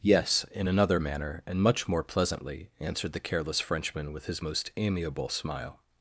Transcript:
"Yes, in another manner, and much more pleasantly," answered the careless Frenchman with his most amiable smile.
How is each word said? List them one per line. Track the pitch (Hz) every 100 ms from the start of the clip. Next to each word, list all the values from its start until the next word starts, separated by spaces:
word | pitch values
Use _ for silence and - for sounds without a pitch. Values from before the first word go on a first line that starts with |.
"Yes, | 101 95 - - -
in | - 95
another | 95 98 87
manner, | 76 73 73 73 -
and | 92
much | 104 123 -
more | 85
pleasantly," | - - 90 - 69 69 - _
answered | 80 - 85
the | 73
careless | - 87 78 76
Frenchman | - 80 - 78 73
with | 73 -
his | 82
most | 80 76 - -
amiable | 104 92 82 71 67
smile. | - 80 69 62 - _ _